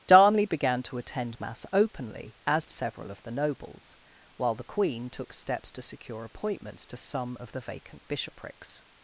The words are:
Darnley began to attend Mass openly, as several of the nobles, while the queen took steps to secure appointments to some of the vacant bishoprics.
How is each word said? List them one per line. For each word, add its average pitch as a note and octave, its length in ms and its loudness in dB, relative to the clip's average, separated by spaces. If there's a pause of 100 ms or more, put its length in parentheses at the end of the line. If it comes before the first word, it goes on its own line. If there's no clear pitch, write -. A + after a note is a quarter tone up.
Darnley G#3 380 10
began B2+ 380 0
to - 140 -8
attend A#2+ 420 -6
Mass - 320 -6
openly, D3+ 640 0 (120)
as D3+ 220 2
several - 420 -2
of G2+ 120 -12
the A#2 80 -10
nobles, - 640 -4 (400)
while A#2+ 180 0
the G#2 80 -8
queen B2+ 460 -2
took - 240 -8
steps - 400 -2
to - 100 -4
secure - 420 -6
appointments A2+ 640 -6
to A#2+ 100 -8
some B2 420 -2
of - 140 -12
the B2+ 80 -6
vacant - 480 -12
bishoprics. - 760 -6 (180)